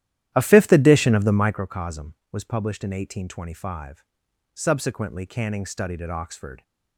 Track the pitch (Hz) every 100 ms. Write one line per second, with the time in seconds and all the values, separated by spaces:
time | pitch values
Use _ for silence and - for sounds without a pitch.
0 | _ _ _ 131 - 208 - 165 139 147
1 | 131 107 104 101 104 104 95 98 87 78
2 | 73 - _ 107 - 117 104 101 101 95
3 | 98 107 90 - 85 80 98 85 71 69
4 | _ _ _ _ _ - - 143 135 -
5 | 104 87 92 - 107 104 95 - 92 85
6 | 85 85 80 - 71 64 _ _ _